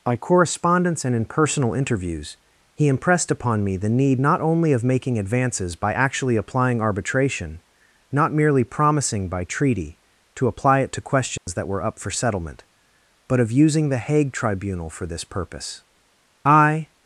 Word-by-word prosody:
By 120 -1 -1
correspondence 175 +1 +2
and 125 -1 0
in 115 -1 -1
personal 145 -3 0
interviews 90 - -4 0.4
he 150 - +1
impressed 165 +7 +2
upon 120 -8 -1
me 95 -1 -2
the 105 +4 -3
need 130 +2 +2
not 140 +3 +2
only 160 0 +2
of 125 -3 +1
making 130 -2 0
advances 105 -4 -2
by 105 +5 -2
actually 130 0 0
applying 120 +2 -1
arbitration 105 - -2 0.5
not 145 +4 +2
merely 150 -3 +3
promising 135 -7 0
by 90 0 -6
treaty 90 - -2 0.4
to - - -1
apply 135 -1 +3
it 130 - -4
to - - -6
questions 125 -9 -3
that - - -5
were 100 0 -5
up 110 - -5
for 100 - -8
settlement, 95 - -3 0.6
but 130 -1 +2
of 115 -2 +1
using 155 +3 +4
the 135 - -1
Hague 150 +3 0
tribunal 95 -7 -4
for 90 - -9
this 85 0 -8
purpose. - - -9 0.6
I 150 +1 +5
125 Hz, 160 wpm, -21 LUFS, 105-145 Hz, 0.6 s, I